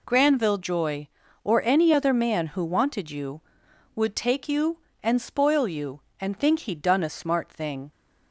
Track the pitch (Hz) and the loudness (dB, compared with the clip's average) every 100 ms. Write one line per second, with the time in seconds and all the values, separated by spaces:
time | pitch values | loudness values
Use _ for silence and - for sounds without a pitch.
0 | - 247 285 269 220 202 175 175 160 147 | 0 2 4 4 2 0 -2 -2 -2 -4
1 | 147 _ _ _ - 226 220 294 339 294 | -10 _ _ _ 0 2 4 4 4 4
2 | 269 247 233 202 160 - 165 175 277 226 | 2 2 0 0 -2 -4 -2 0 -2 -4
3 | 156 147 139 151 _ _ _ _ _ - | -8 -8 -8 -10 _ _ _ _ _ -4
4 | 220 - 247 277 294 294 311 330 _ _ | -2 -2 -2 -2 -2 -2 -2 -4 _ _
5 | 220 247 - - 285 311 220 151 143 143 | -2 -2 -2 0 2 2 0 -2 -6 -8
6 | _ _ 190 196 285 320 - 156 175 190 | _ _ -6 0 2 2 -2 -2 2 2
7 | 156 - 165 170 - - 151 139 143 _ | 0 -4 -2 -2 -2 -8 -6 -6 -10 _
8 | _ _ _ | _ _ _